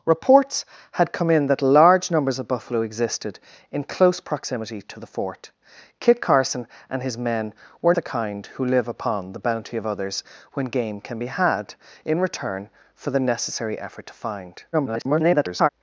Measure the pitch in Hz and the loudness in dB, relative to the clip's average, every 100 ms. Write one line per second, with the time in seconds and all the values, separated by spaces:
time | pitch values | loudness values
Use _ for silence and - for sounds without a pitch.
0 | - 160 - 269 269 - - - - - | 2 2 8 6 6 -6 -10 -20 -12 0
1 | 170 - 165 160 139 139 135 143 170 185 | 0 2 2 2 4 2 6 8 8 6
2 | - 165 135 127 117 123 - 117 113 110 | 2 0 0 -4 -4 -6 -2 -2 -2 -2
3 | 117 - 107 - _ - _ - - - | -4 -2 -8 -10 _ -20 _ -8 -8 4
4 | 185 180 - 147 - 123 110 107 - - | 4 4 -6 -6 -4 -8 -6 -10 -12 -16
5 | - - 95 - - _ _ - - _ | -10 -6 -6 -8 -20 _ _ -20 -20 _
6 | - 233 - 143 131 127 117 - - 135 | 2 2 4 2 2 -6 -8 -16 -10 -6
7 | 127 113 120 113 110 - - _ 170 175 | -6 -4 -2 -2 -4 -10 -20 _ 0 0
8 | - 123 110 104 - - 127 127 117 110 | -2 -6 -4 -8 -12 -6 0 0 -2 -6
9 | 127 104 92 98 120 113 107 113 107 98 | -4 -4 -6 -6 -4 -4 -6 -6 -4 -4
10 | 98 - - - _ - 127 127 113 104 | -6 -8 -12 -20 _ -8 -4 -4 -4 -8
11 | - 117 120 135 180 104 104 - - - | -10 -8 -8 -2 0 0 -6 -18 -20 -12
12 | - 160 180 - 120 95 104 _ _ _ | -4 -2 -2 -4 -6 -6 -8 _ _ _
13 | - 131 127 117 - - 117 107 98 - | -4 -2 0 -2 -4 -6 -6 -6 -10 -14
14 | - - 117 104 90 - - 160 135 110 | -18 -10 -8 -8 -12 -18 -4 -4 -2 -4
15 | 131 156 160 175 110 90 151 _ | -2 0 2 2 0 0 0 _